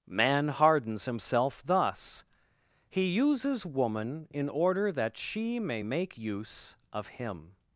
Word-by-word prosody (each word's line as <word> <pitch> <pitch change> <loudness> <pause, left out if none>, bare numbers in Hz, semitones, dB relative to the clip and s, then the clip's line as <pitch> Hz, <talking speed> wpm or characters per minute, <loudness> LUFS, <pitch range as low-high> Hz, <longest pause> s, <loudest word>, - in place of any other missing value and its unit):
Man 140 +2 +3
hardens 145 -7 +4
himself 125 +2 0
thus: 185 +1 +1 0.7
he 190 -1 +1
uses 260 +3 +2
woman 130 0 -2
in 145 -1 -2
order 185 +7 +2
that 115 -9 -2
she 230 - -3
may 155 - -3
make 135 - -3
use 110 -1 -6 0.2
of 105 0 -6
him. 95 - -9
145 Hz, 125 wpm, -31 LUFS, 115-185 Hz, 0.7 s, hardens